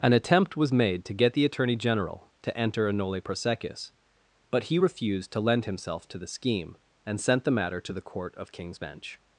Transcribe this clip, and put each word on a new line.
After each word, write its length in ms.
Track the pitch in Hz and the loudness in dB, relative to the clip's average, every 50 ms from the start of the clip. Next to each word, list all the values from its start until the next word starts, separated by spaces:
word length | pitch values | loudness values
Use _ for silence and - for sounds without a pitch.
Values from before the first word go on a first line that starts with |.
| - | 6
An 100 | 123 120 | 6 4
attempt 440 | 117 - - 175 185 - - - | 4 6 4 4 4 4 2 0
was 160 | 151 156 135 127 | 0 0 2 4
made 320 | 123 117 98 92 90 - | 4 4 2 0 -2 -4
to 80 | - 101 | -8 0
get 220 | 98 117 123 - | 2 2 4 4
the 100 | 147 143 | 2 0
Attorney 320 | 143 - - 131 123 120 | 2 2 0 0 0 0
General 540 | 113 117 120 113 107 92 80 - - - _ _ _ | 0 2 2 2 2 0 -2 -6 -12 -16 _ _ _
to 140 | - - - | -8 -8 -2
enter 320 | 117 117 113 - 113 107 104 | 0 -2 0 2 2 0 2
a 40 | |
nolle 280 | 101 101 98 95 95 92 | 2 0 0 -2 -4 -4
prosequi; 680 | - - 95 - - 120 117 - - 82 - - - - _ _ _ _ _ _ _ _ _ _ _ _ | -4 -6 -6 -2 0 -2 -2 -2 -4 -10 -10 -10 -16 -16 _ _ _ _ _ _ _ _ _ _ _ _
but 140 | - 123 - | -2 -2 0
he 140 | - 160 | 2 2
refused 560 | 175 190 175 - - 120 107 98 92 92 - | 4 4 2 2 0 -2 0 0 -2 -4 -4
to 80 | - 110 | -4 0
lend 260 | 107 117 120 120 113 | 2 4 2 2 2
himself 420 | 110 95 87 - - 82 82 - _ | -2 -6 -6 -6 -8 -8 -8 -10 _
to 100 | - 92 | -12 -12
the 80 | 87 - | -12 -12
scheme, 480 | - - - 127 113 95 80 82 - _ _ _ _ _ _ | -12 -4 -2 -2 0 0 -4 -8 -14 _ _ _ _ _ _
and 160 | 107 104 104 | -6 -6 -2
sent 240 | - - 127 131 - | 2 2 2 2 2
the 60 | 147 | 0
matter 300 | 131 107 92 87 92 90 | 0 0 0 -2 -4 -6
to 120 | - - | -8 -8
the 80 | 95 92 | -8 -8
Court 360 | - - - 98 90 87 - | -10 -8 -8 -8 -8 -8 -10
of 160 | - 95 - | -12 -14 -12
King's 260 | - - 90 87 90 | -12 -12 -12 -12 -10
Bench. 460 | - 87 73 73 87 - - - _ _ _ _ | -10 -12 -12 -12 -14 -14 -16 -16 _ _ _ _